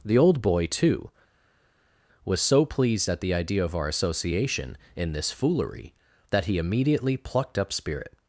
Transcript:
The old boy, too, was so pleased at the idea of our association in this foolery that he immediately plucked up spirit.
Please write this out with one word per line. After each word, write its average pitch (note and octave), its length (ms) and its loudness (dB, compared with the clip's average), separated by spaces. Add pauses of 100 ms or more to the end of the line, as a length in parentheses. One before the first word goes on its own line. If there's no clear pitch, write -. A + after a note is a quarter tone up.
The G#2+ 140 2
old D#3 240 6
boy, F2 240 2
too, - 460 0 (1120)
was F#2+ 180 0
so C#3 220 4
pleased A#2 460 0
at F2 120 -2
the F#2 140 0
idea F2+ 300 0
of E2 100 -4
our D2+ 140 -2
association E2+ 880 -2 (180)
in E2+ 180 -4
this D2+ 180 -4
foolery - 640 -4 (360)
that G2 140 0
he G2 120 0
immediately B2+ 600 0
plucked - 400 -4
up G2 160 -4
spirit. - 400 -8 (140)